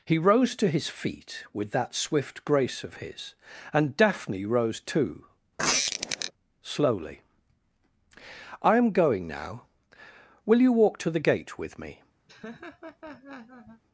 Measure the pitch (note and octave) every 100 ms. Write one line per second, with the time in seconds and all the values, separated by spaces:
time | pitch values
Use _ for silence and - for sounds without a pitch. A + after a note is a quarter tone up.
0 | - D#3+ F3+ A3+ B3+ - - C#3+ - -
1 | - D2 - - - G#2 G#2 C3+ A#2 -
2 | - D3+ B2+ - - C#3+ B2 - F2 -
3 | - - - _ - - - D3+ D3+ -
4 | G#3+ - - G2 G2+ A#2+ A2+ G#2+ - E3+
5 | C3 - - _ _ - - - - -
6 | - - - _ _ _ - - C#3+ G2+
7 | D2+ - _ _ _ _ _ _ _ _
8 | _ - - - - - F3 A3+ A#3+ F#3
9 | D#3+ G2+ E2+ C#2+ D#2 G#2 _ _ _ _
10 | - - - _ - A#3 B3+ A#3 G#3 -
11 | E3+ D#3+ D3+ G#2+ C#2 - D#2+ - D#2 -
12 | _ _ _ - A3 A#3 E4+ - E4 _
13 | D#4 B3+ C#4 C4+ A#3 B3+ A3 A3+ _